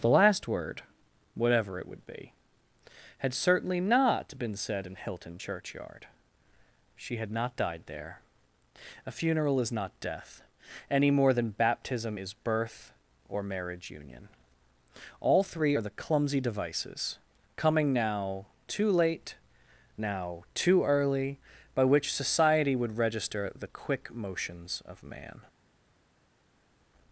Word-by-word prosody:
The 115 - +4
last 205 +8 +7
word - - -4 0.5
whatever 115 -6 +2
it - - -10
would - - -16
be - - -14 0.9
had 135 -2 -2
certainly 180 +4 +3
not 235 - +3
been 115 -5 -4
said 100 -1 -4
in 90 - -12
Hilton 90 -4 -9
churchyard. - - -10 0.9
She 120 - -7
had 110 -1 -6
not 120 +2 -3
died 85 -1 -2
there. - - -11 0.8
A - - -7
funeral 155 -4 +1
is 120 -1 0
not 100 -5 -3
death, - - -8 0.4
any 140 0 +5
more 135 -2 +6
than 120 -2 0
baptism 115 0 0
is 95 +1 -8
birth 115 0 -3 0.4
or 100 0 -4
marriage 90 -2 -6
union. 70 -5 -16 0.9
All 195 - +5
three 155 -6 +1
are 145 - +2
the 105 - -6
clumsy 145 +5 0
devices, 105 -10 -3 0.4
coming 155 -3 +3
now 100 -4 -1 0.2
too 210 0 +1
late, 165 -3 +2 0.6
now 95 -5 -4 0.2
too 180 +1 +5
early, 140 -1 +2 0.4
by 130 - +5
which 145 +2 +4
Society 155 -1 +4
would 120 -2 -2
register 110 -3 -1
the - - -9
quick - - -5
motions 90 -5 -6
of - - -16
man. - - -14
120 Hz, 125 wpm, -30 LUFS, 100-145 Hz, 0.9 s, last